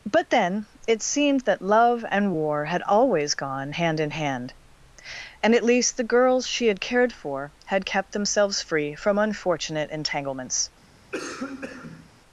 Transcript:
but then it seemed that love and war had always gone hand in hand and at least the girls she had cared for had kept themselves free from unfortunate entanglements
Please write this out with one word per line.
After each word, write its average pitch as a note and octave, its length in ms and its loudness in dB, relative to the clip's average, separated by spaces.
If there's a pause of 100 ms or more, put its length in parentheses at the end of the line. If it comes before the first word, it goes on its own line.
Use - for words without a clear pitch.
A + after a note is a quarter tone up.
but D#4+ 220 2
then G#3 340 2 (220)
it A3+ 160 2
seemed C#4+ 380 2
that G3+ 200 0
love A3+ 480 4
and G3+ 220 2
war D3+ 340 0
had E3+ 200 -2
always G3+ 520 2
gone C#3 380 -6
hand D#3+ 280 0
in D3+ 120 0
hand C#3 420 -4 (880)
and A3 140 6
at G#3 100 4
least A#3+ 320 2
the A#3 160 -2
girls B3+ 340 4
she - 220 -2
had G3 140 2
cared B3 320 0
for C#3+ 400 -8 (140)
had G3 200 -2
kept - 240 -2
themselves G3+ 500 0
free D3 360 -2
from G3+ 240 0
unfortunate E3 720 -2
entanglements C#3 760 -6 (1600)